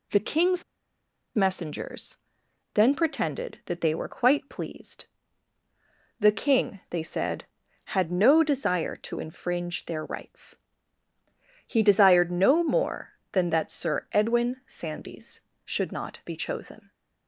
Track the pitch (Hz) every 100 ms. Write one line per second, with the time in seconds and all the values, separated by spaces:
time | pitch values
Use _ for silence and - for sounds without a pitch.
0 | _ 202 208 302 359 359 - _ _ _
1 | _ _ _ - 190 - 156 104 - -
2 | - - _ _ _ _ _ - 233 285
3 | 320 - 165 - 90 - - 175 160 156
4 | - - 240 285 _ - 160 - - -
5 | - _ _ _ _ _ _ _ _ _
6 | _ _ 214 214 285 254 151 190 _ 170
7 | 160 - 175 165 - _ _ _ - 190
8 | 170 180 220 320 302 277 185 180 151 -
9 | - - 160 - 175 175 175 170 - 160
10 | 156 - - - - - _ _ _ _
11 | _ _ _ _ _ _ _ 226 208 190
12 | 190 180 175 175 202 320 339 175 - 58
13 | - _ _ 190 175 160 156 - 160 147
14 | - 202 214 240 240 254 _ - 156 156
15 | - - - - _ _ - - 180 156
16 | 110 - - 160 - - - - _ _
17 | _ _